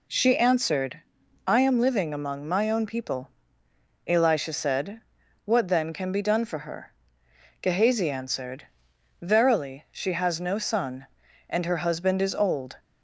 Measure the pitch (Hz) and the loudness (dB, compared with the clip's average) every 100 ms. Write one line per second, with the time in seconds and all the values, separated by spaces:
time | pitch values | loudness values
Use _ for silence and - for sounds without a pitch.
0 | _ - 254 - 247 254 - 143 131 - | _ 2 2 4 4 2 2 -2 -2 -8
1 | _ _ _ _ - 226 262 247 254 240 | _ _ _ _ 2 4 4 4 2 0
2 | 160 147 143 139 147 185 214 226 220 233 | -2 -4 -4 -6 -2 -2 0 -2 -2 -6
3 | 220 131 160 _ _ _ _ _ _ _ | -4 -6 -6 _ _ _ _ _ _ _
4 | - 175 165 156 - 151 143 135 165 226 | 0 2 4 2 -2 -4 -2 -2 -2 -10
5 | _ _ _ _ - 240 190 175 160 160 | _ _ _ _ 0 2 4 0 0 -4
6 | 185 196 202 220 226 151 139 - - _ | -2 -2 2 0 0 -6 -8 -12 -14 _
7 | _ _ _ _ - _ 185 175 233 240 | _ _ _ _ -20 _ -2 4 2 4
8 | 165 131 131 - 127 131 - _ _ _ | -2 -2 -6 -6 -6 -10 -14 _ _ _
9 | _ _ 175 214 262 202 139 135 _ - | _ _ 2 4 6 2 0 -10 _ -6
10 | 190 170 180 160 180 208 - 214 139 127 | -4 0 -2 0 -2 -2 -2 -2 -2 -6
11 | - _ _ _ - 180 170 170 170 165 | -14 _ _ _ -6 -4 -2 0 0 0
12 | 185 185 196 - 196 147 127 - _ _ | 0 2 0 0 0 0 -4 -14 _ _